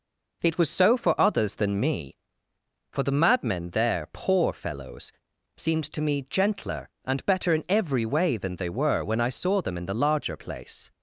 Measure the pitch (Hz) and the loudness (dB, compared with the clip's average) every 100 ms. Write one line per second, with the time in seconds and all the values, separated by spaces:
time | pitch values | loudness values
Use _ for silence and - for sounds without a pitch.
0 | _ _ _ _ 170 - 160 - 185 247 | _ _ _ _ 0 2 2 4 4 4
1 | 175 - 185 147 107 - 104 101 135 107 | 2 4 2 4 0 0 0 2 0 -2
2 | 69 - _ _ _ _ _ _ _ - | -6 -14 _ _ _ _ _ _ _ -2
3 | 135 143 170 247 123 90 87 110 117 90 | 0 2 4 2 0 -2 -2 0 2 0
4 | 76 - - 190 123 - 85 71 65 62 | -4 -4 0 2 2 0 -6 -6 -10 -12
5 | - _ _ _ _ - - 160 151 - | -14 _ _ _ _ -4 0 0 -2 -2
6 | 151 143 131 - 202 208 101 76 65 _ | -2 -2 -2 0 0 0 -6 -6 -8 _
7 | - 135 - 185 180 160 - 214 170 131 | -4 -2 0 0 2 0 2 0 2 0
8 | 113 143 180 110 92 90 87 101 151 95 | 2 2 2 0 -2 -2 -4 0 0 0
9 | 80 113 120 - 180 202 98 87 90 107 | 0 0 0 0 0 0 0 -4 -4 0
10 | 147 151 - 80 - 67 64 - - _ | 0 0 -4 -8 -8 -10 -8 -8 -8 _